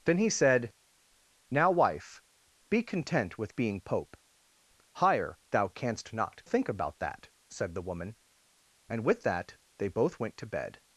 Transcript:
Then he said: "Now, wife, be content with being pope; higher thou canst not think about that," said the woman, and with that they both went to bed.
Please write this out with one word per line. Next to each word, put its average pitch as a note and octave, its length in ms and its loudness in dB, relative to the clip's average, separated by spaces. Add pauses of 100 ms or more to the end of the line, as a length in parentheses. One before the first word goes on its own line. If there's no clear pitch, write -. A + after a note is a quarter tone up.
Then E3+ 120 4
he A3 140 2
said: B2+ 420 4 (760)
"Now, D3+ 180 4
wife, C3 540 0 (480)
be A3+ 100 4
content D#3 560 -2
with A2 180 -6
being G#2 260 -2
pope; - 360 -4 (800)
higher B2+ 420 2 (140)
thou G#2 160 2
canst - 440 -6
not A2 320 -6
think C4 260 -2
about F2+ 300 -6
that," - 320 -8 (180)
said F2+ 240 -6
the F#2 80 -6
woman, F2+ 360 -8 (720)
and A2+ 160 -4
with G#3 200 2
that F2+ 340 -2 (220)
they G2+ 80 -2
both A#2 320 0
went A2 180 -6
to - 80 -12
bed. C#2+ 380 -8 (140)